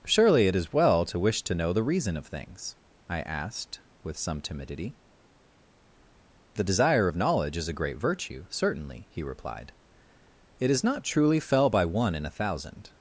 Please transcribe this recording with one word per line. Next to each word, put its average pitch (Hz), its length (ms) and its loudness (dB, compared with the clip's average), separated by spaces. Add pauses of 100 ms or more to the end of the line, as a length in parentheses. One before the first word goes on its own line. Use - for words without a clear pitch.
"Surely 170 420 6
it 92 80 2
is 87 180 -2
well 127 320 4
to 87 140 -4
wish 104 240 0
to 95 120 -2
know 85 180 0
the 110 100 2
reason 123 340 -2
of 69 100 -10
things?" - 480 -12 (320)
I 85 140 -4
asked, - 600 -8 (220)
with 80 140 -8
some 76 240 -6
timidity. 73 560 -10 (1600)
"The 107 80 -2
desire 107 440 4
of 80 100 0
knowledge 87 400 0
is 82 120 -4
a 85 40 -6
great 71 260 -4
virtue, 117 520 -4
certainly," 71 600 -6
he 85 140 -8
replied; 62 500 -10 (840)
"it 127 120 0
is 131 120 2
not 262 200 -2
truly 151 380 2
fell 139 280 2
by 101 160 4
one 92 300 0
in 76 100 -4
a 76 60 -6
thousand. 95 600 -6 (100)